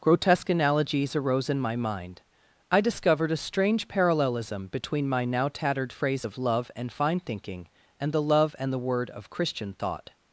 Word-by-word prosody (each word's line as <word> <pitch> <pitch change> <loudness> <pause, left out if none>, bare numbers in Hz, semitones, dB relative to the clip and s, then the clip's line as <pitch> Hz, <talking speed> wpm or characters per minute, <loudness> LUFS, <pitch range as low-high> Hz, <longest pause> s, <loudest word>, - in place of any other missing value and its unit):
Grotesque 180 +3 +5
analogies 145 -3 +2
arose 135 -3 +1
in 140 -1 0
my 115 -3 -1
mind. 100 -7 -5 0.5
I 190 +2 +7
discovered 165 -8 +2
a 160 - +1
strange 205 +7 +1
parallelism 130 - +1
between 140 +7 -3
my 125 -2 0
now 125 +2 +1
tattered 140 -3 -2
phrase 135 -3 -2
of 115 0 -7
"Love 120 -1 0
and 120 -1 -7
fine 155 +5 +1
thinking" 100 - -9 0.3
and 145 +2 -2
the 155 -1 +2
"Love 150 0 +4
and 135 0 -2
the 130 - -1
Word" 125 -1 -2
of 100 -1 -14
Christian 115 - -3
thought. - - -6
135 Hz, 175 wpm, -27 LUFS, 120-155 Hz, 0.5 s, I